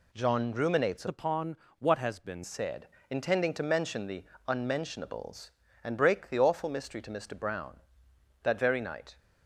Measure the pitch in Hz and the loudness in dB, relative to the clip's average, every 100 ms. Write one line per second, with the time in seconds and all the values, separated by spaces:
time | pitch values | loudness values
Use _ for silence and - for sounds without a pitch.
0 | _ 110 123 120 117 113 156 170 113 90 | _ 0 2 4 2 0 2 4 2 0
1 | - - 160 156 165 156 - _ 143 156 | -6 -4 -2 0 -2 -8 -16 _ 2 4
2 | 123 104 95 87 90 - 92 58 - - | 2 -4 -8 -8 -8 -4 -4 -4 -12 -20
3 | _ 131 147 185 170 147 151 160 160 117 | _ -4 2 2 2 -2 0 0 0 -4
4 | 98 92 - - - 127 123 139 160 - | -6 -8 -10 -12 -4 -2 0 -2 -4 -8
5 | 80 55 - - - _ _ _ 117 117 | -8 -8 -10 -14 -20 _ _ _ -6 4
6 | 147 196 - 123 139 165 160 139 - 113 | 4 4 -2 4 4 4 -4 -6 -6 -10
7 | 104 104 - 98 107 107 69 - _ - | -8 -10 -10 -6 -4 -4 -8 -14 _ -20
8 | - _ _ _ 127 107 127 127 101 76 | -20 _ _ _ 0 2 2 2 -2 -8
9 | - - _ _ | -12 -20 _ _